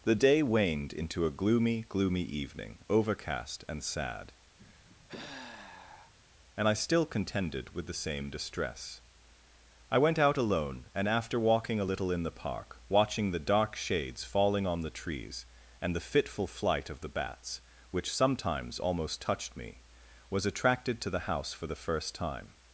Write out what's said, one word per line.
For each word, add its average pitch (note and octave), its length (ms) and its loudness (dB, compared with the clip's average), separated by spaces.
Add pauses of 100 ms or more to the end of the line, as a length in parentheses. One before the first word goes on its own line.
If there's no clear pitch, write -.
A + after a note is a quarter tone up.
The A2+ 120 6
day C3+ 260 8
waned F#2+ 520 2
into E2 340 0
a D#2 40 2
gloomy A2+ 560 4
gloomy F#2 360 2
evening, C2+ 560 -6 (100)
overcast G2 800 0
and D2+ 140 -6
sad, B1 500 -6 (2250)
and G#2+ 140 0
I G#2+ 60 4
still E3 320 2
contended F2 640 -4
with E2 160 -6
the F2 80 -8
same C#2+ 340 -4
distress. - 720 -8 (920)
I B2 80 2
went D#3+ 200 4
out D3 180 4
alone, D#2+ 580 0
and G2 140 0
after A2+ 320 0
walking A2+ 400 2
a G2 60 2
little F#2 280 0
in F2 120 0
the D#2 80 -2
park, - 580 -8
watching G#2 400 4
the F2 100 0
dark G#2 360 2
shades C#2+ 480 -4
falling G2+ 420 2
on F2 140 0
the D#2+ 100 -4
trees - 560 -8 (340)
and F2 160 -2
the E2+ 80 -2
fitful - 440 2
flight E2 420 0
of C#2+ 120 -10
the C#2+ 80 -8
bats, - 520 -8 (300)
which F2+ 200 -2
sometimes E2 680 0
almost E2+ 420 -2
touched - 340 -4
me, A1+ 280 -14 (480)
was G2 160 0
attracted B2+ 540 0
to F#2+ 100 -4
the F2 160 -4
house D2 260 -2
for E2 140 -8
the D2+ 80 -4
first - 400 -4
time. C#2 400 -6 (180)